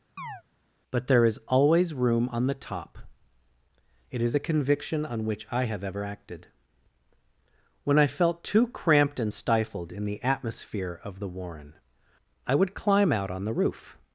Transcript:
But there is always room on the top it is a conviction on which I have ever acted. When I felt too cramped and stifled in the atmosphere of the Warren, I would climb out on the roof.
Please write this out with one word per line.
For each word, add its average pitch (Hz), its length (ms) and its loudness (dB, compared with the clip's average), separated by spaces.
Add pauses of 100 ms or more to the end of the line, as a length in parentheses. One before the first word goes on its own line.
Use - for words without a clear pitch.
(920)
But 123 160 -4
there 120 180 6
is 113 220 0
always 156 460 2
room 123 380 2
on 120 160 -2
the 135 60 -2
top 98 440 -10 (1120)
it 117 100 -4
is 120 160 0
a 143 60 2
conviction 147 680 0
on 113 180 -4
which 107 260 -4
I 127 140 0
have 104 200 -4
ever 98 180 -4
acted. 95 460 -10 (1400)
When 143 120 4
I 147 100 8
felt - 360 0
too 233 240 4
cramped 147 520 2
and 107 140 0
stifled 104 600 -2
in 101 120 -6
the 104 200 -4
atmosphere 110 800 -4
of 98 160 -10
the 101 80 -4
Warren, 85 460 -10 (680)
I 135 120 0
would 180 180 0
climb 196 380 2
out 98 180 0
on 95 140 -4
the 107 80 -2
roof. - 480 -2 (140)